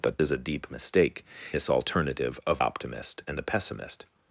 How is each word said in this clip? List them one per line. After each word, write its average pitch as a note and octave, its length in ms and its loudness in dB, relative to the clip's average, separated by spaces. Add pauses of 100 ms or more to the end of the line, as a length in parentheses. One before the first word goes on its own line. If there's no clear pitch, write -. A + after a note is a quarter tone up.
But - 200 2
is D2+ 120 4
a C#2 60 2
deep D2+ 340 -4
mistake - 540 2 (260)
this - 180 0
alternative C2+ 760 2
of - 160 0
optimist - 680 -4
and D2+ 120 -6
the - 40 -4
pessimist. - 640 -4 (240)